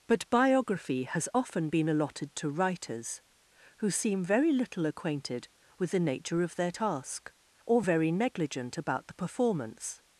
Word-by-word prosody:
'But 230 -1 +2
biography 240 - +4
has 165 +5 -2
often 200 -10 0
been 160 0 +2
allotted 150 -1 -1
to 150 - -2
writers, 170 -9 -2 0.6
who 210 - 0
seem 195 +1 +1
very 235 - +5
little 245 - 0
acquainted 145 -5 -4 0.3
with 180 -3 -2
the 190 - +3
nature 170 +2 0
of 175 -1 -2
their 175 -1 0
task, 225 - -4 0.3
or 235 +1 +5
very 165 -5 +3
negligent 165 - -2
about 145 -5 -3
the - - -14
performance. 180 - -2
175 Hz, 145 wpm, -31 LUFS, 150-220 Hz, 0.6 s, very